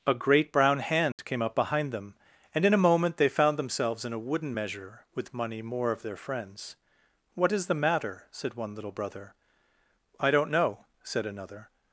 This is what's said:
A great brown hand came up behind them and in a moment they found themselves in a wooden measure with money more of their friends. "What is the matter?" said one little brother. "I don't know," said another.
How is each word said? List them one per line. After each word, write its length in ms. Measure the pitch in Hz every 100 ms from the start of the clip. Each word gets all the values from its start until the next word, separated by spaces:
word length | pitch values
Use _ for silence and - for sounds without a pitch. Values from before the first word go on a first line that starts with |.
| -
A 80 |
great 360 | 123 - 147 151
brown 280 | 143 135 143
hand 460 | 127 160 156 -
came 180 | - 127
up 100 | 113
behind 380 | - 104 151 147
them 240 | 113 101 - _ _ _
and 100 | 156
in 80 | 196
a 140 | 208 180
moment 300 | 170 170 -
they 120 | 143
found 280 | - 151 147
themselves 460 | 131 - 120 113
in 80 | 120
a 80 | 113
wooden 360 | 117 156 151
measure 480 | 107 104 98 95 107 _
with 200 | - 123
money 280 | 123 113 110
more 300 | 113 123 120
of 120 | 110
their 120 | 113
friends. 640 | 95 - 131 98 101 - - _ _ _ _ _
"What 160 | - 175
is 160 | 202 180
the 80 |
matter?" 540 | 160 147 165 107 92 -
said 240 | - 123
one 200 | 110 107
little 180 | 104 104
brother. 420 | 98 101 98 101 _ _ _ _ _ _ _ _ _
"I 140 | 139
don't 200 | 147 151
know," 340 | 156 147 101 _ _
said 240 | - 123 104
another. 420 | 101 95 101 107 _ _